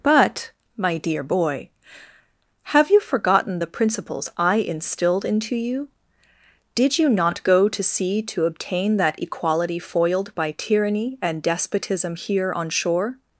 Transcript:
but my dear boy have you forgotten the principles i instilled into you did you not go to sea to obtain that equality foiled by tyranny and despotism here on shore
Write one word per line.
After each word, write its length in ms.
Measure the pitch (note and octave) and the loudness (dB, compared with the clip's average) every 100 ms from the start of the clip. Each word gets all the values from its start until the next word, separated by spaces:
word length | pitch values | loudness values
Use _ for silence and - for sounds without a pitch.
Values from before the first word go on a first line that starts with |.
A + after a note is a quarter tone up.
but 480 | - D4+ G#3+ - - _ _ | 4 4 4 0 -14 _ _
my 220 | - F#3 E3 | -4 -2 -2
dear 260 | E3 D#3 | -2 -4
boy 460 | C3+ F3+ D#3+ C#3 - _ - - - _ _ _ _ _ | -2 0 0 -2 -10 _ -20 -20 -20 _ _ _ _ _
have 260 | - D4 D4 | 0 2 6
you 100 | G4+ | 4
forgotten 600 | - A#3 G3 F#3+ - F3+ | 4 -2 2 2 2 -4
the 100 | E3+ | -4
principles 640 | - A3 A3 - - - - | 0 -2 -2 -6 -8 -8 -2
i 200 | F3 G#3+ | 2 2
instilled 680 | - D#3 - - F3 F#3 | 0 -6 -8 -2 0 0
into 300 | G3 G#3+ A3 | 0 -2 -2
you 340 | A#3 A#3 C4 C#4+ _ _ _ _ _ _ _ _ | -4 -4 -6 -8 _ _ _ _ _ _ _ _
did 220 | - C4 - | 0 2 4
you 120 | D#4 | 2
not 340 | G3+ E3+ F3 | 4 2 0
go 240 | - F#3 G3+ | 4 4 4
to 160 | - | 0
sea 380 | F#3+ - F#3 G#3 | -6 -2 -2 -2
to 220 | A3 - | -4 -2
obtain 520 | E3 E3 - F3+ G3+ G#3+ | -2 -2 -6 -2 0 2
that 240 | E3 - | 0 -2
equality 580 | F3 - E3+ D#3+ F3 E3+ | -10 -4 -2 0 -2 -6
foiled 540 | - F3 E3+ F#3 G3 | -4 0 2 0 -4
by 180 | - D#3 | -4 -6
tyranny 640 | D#3 - G#3+ G#3 G#3 A#3+ C4 | -6 0 0 2 -2 -4 -4
and 220 | F3 D#3+ | -4 -2
despotism 720 | E3 E3+ - G3 - F#3+ F3 E3+ | -2 -2 -2 -4 -2 -4 -4 -8
here 360 | - G3 F#3+ | -2 0 0
on 180 | F3 E3 | -4 -4
shore 500 | - F3 E3+ G#3+ C4 _ | -2 0 0 -2 -6 _